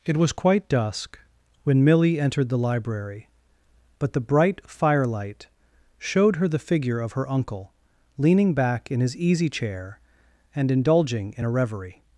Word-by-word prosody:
It 160 -3 0
was 165 -2 +3
quite 190 +2 +1
dusk 115 -6 -3 0.4
when 135 -2 +4
Milly 165 +2 +5
entered 140 -2 0
the 130 - -1
library, 110 -4 -4 0.7
but 140 - -3
the 145 - 0
bright 150 - +2
firelight 120 - -1 0.5
showed 200 0 +2
her 190 +3 +1
the 155 -3 -1
figure 130 -7 -2
of 115 -2 -6
her 135 +2 -4
uncle 120 -8 -5 0.5
leaning 180 +6 +4
back 125 -3 -2
in 130 - -2
his 125 0 -1
easy 175 -2 +1
chair, 100 -7 -8 0.6
and 140 -2 0
indulging 130 -6 +1
in 120 - -4
a 115 - -2
reverie. 110 -7 -4
135 Hz, 155 wpm, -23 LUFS, 115-160 Hz, 0.7 s, Milly